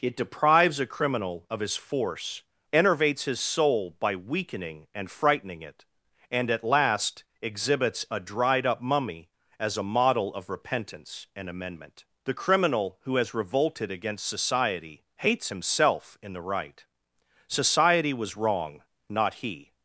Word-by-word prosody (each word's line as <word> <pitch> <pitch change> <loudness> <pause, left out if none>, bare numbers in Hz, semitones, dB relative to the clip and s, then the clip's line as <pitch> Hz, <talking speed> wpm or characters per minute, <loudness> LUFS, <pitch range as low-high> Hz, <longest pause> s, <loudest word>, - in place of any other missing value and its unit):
It 125 -1 -3
deprives 160 0 +5
a 135 - -1
criminal 105 - -3
of 110 - -5
his 105 -1 -1
force, - - -5 0.3
enervates 155 -4 +4
his 130 -5 -2
soul 105 - +1
by 100 - 0
weakening 95 - -6
and 100 -3 -8
frightening 100 - 0
it, - - -17 0.5
and 125 -1 0
at 115 - 0
last - - +2 0.2
exhibits 115 +6 0
a - - -2
dried 125 +7 +1
up 120 -1 +1
mummy 125 - -2 0.3
as 110 -1 -2
a - - -2
model 120 +5 +2
of - - -10
repentance - - -7
and 95 -2 -9
amendment. 90 -2 -12 0.2
The 135 - -2
criminal 140 - +2
who 130 -1 -4
has 120 -3 +1
revolted 115 - -1
against 100 +2 -6
society, 80 -4 -1
hates - - +1
himself - - +1
in 100 -2 -12
the 90 - -10
right; 90 -5 -6 0.6
society 170 -4 +5
was 110 -6 -6
wrong, 95 -9 -2 0.2
not - - 0
he. - - -9
110 Hz, 140 wpm, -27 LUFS, 95-140 Hz, 0.6 s, deprives